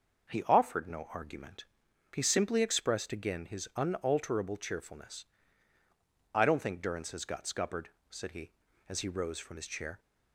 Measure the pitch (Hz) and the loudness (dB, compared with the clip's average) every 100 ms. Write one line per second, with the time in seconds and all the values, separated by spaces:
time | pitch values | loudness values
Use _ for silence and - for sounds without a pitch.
0 | _ _ _ 110 - 190 247 85 80 82 | _ _ _ -4 6 6 8 -2 -2 -8
1 | 78 85 76 76 71 98 - _ _ _ | -6 -8 -8 -12 -12 -16 -20 _ _ _
2 | _ - 139 190 202 226 226 - - 110 | _ 0 4 4 6 4 4 2 2 2
3 | - 107 101 87 85 98 - - 156 185 | 0 -2 -2 -2 -6 -8 -6 -2 0 0
4 | 127 147 - 113 95 104 - 87 - 73 | 2 2 2 -2 0 -6 -4 -6 -6 -16
5 | - - - _ _ _ _ _ _ _ | -14 -16 -16 _ _ _ _ _ _ _
6 | _ _ _ 107 117 156 110 90 92 85 | _ _ _ 4 6 6 0 -2 -4 -4
7 | 80 87 - 71 - - 87 87 82 _ | -6 -10 -8 -6 -6 -4 -4 -4 -8 _
8 | _ - 92 82 80 _ _ _ - 95 | _ -10 -10 -10 -14 _ _ _ -8 -6
9 | 101 90 85 82 - 82 - - 76 85 | -4 -2 -2 -4 -10 -12 -10 -6 -8 -10
10 | _ _ _ | _ _ _